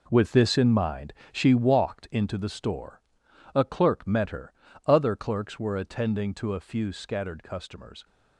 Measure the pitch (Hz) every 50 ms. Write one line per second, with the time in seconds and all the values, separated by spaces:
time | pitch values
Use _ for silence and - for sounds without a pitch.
0 | _ - 117 120 107 - - 131 117 - - 139 127 120 117 107 90 80 69 67
1 | 71 73 - - - - - - - 135 127 120 117 127 135 127 90 - - _
2 | - - - 113 104 98 107 101 101 101 - - - 117 92 - - - - _
3 | _ _ _ _ _ _ _ - - - _ 139 127 _ - - 180 160 113 _
4 | - 95 101 113 104 - - 65 65 - _ _ _ - - - _ - 139 160
5 | 143 120 101 - - - 107 101 104 - - - 110 107 98 95 95 _ - -
6 | 117 110 107 104 104 101 90 - - 107 98 92 - _ - 113 110 101 92 -
7 | - - 117 98 98 92 82 80 _ - 101 90 - - - - - - - -
8 | - _ _ _ _ _ _